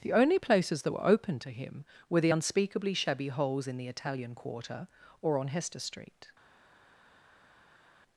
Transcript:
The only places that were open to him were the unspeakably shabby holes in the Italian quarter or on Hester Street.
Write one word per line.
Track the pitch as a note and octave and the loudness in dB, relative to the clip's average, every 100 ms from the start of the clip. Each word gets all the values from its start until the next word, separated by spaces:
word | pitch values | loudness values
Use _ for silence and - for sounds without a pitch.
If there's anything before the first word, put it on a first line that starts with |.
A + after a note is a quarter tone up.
The | G#3 | 2
only | G3 C4+ F#4 | 4 6 4
places | - G3+ D#3+ D3+ | 4 4 4 -2
that | - | -2
were | - | 0
open | E3 G#3+ - B2+ | 4 4 4 -6
to | C3+ | -8
him | A2+ - - - - _ | -10 -12 -12 -16 -20 _
were | E3+ | 2
the | D#3+ | 4
unspeakably | D#3+ - G3 G3+ A3 G3 | 4 2 0 0 -2 -2
shabby | F3+ - C3+ C#3 | -2 -2 -2 -4
holes | B2+ C3+ C3+ C3+ | -2 -2 -2 -4
in | B2+ | -8
the | B2 | -8
Italian | B2 D3 C3+ A#2+ A#2+ | -8 -6 -6 -8 -10
quarter | - A#2 - B2 F#3 _ - - | -10 -10 -10 -12 -12 _ -20 -4
or | D#3+ C#3+ | 0 0
on | C3+ | 0
Hester | E3 - - | -4 -6 -10
Street. | - - - _ - _ - _ _ _ _ _ _ - _ _ _ _ _ _ _ _ _ | -12 -12 -18 _ -20 _ -20 _ _ _ _ _ _ -20 _ _ _ _ _ _ _ _ _